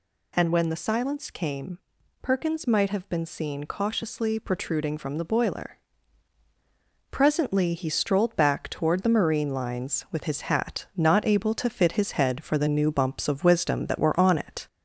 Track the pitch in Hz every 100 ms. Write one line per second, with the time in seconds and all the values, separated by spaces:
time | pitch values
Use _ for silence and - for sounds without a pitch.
0 | _ _ _ - 170 170 165 160 - 226
1 | 262 294 - - 160 139 135 175 _ _
2 | _ _ - 262 311 320 - 214 202 202
3 | - 165 165 - 151 143 151 - 208 -
4 | 226 - 220 220 - 185 - 156 151 151
5 | 139 147 170 220 233 - - - _ _
6 | _ _ _ _ _ _ _ _ _ _
7 | _ - 285 294 294 196 175 170 160 -
8 | - 190 226 - 147 139 - - 160 180
9 | 226 226 170 151 147 135 123 123 131 -
10 | - 160 - 143 - 151 - - - 185
11 | 160 196 - 208 214 220 240 - 170 -
12 | 202 - 131 127 - 151 147 147 151 151
13 | 131 - - 139 175 175 - 123 127 -
14 | 156 - 185 170 - - - _